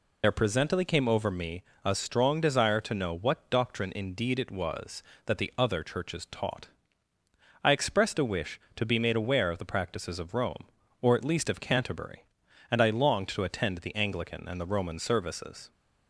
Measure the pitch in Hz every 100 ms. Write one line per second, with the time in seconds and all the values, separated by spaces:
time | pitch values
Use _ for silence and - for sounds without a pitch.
0 | _ _ 107 - 107 117 151 185 180 160
1 | 123 113 104 90 82 87 _ _ 98 98
2 | - 120 127 156 160 131 110 107 - 104
3 | 90 85 113 160 _ 127 123 - 95 -
4 | 98 92 120 127 123 95 82 - - -
5 | - - - 104 101 - 127 87 - 92
6 | - - - - 101 - - _ _ _
7 | _ _ _ _ _ _ 139 143 - 190
8 | 220 - 127 92 78 - _ - 113 117
9 | 117 113 110 135 90 82 - 101 90 92
10 | - 87 85 117 113 - - _ _ _
11 | 123 120 139 165 - 98 - 127 - 87
12 | - - _ _ _ - - 117 113 110
13 | 143 107 95 - 90 - 107 87 87 104
14 | 104 92 85 82 80 90 87 101 90 80
15 | - 117 85 - - - - _ _ _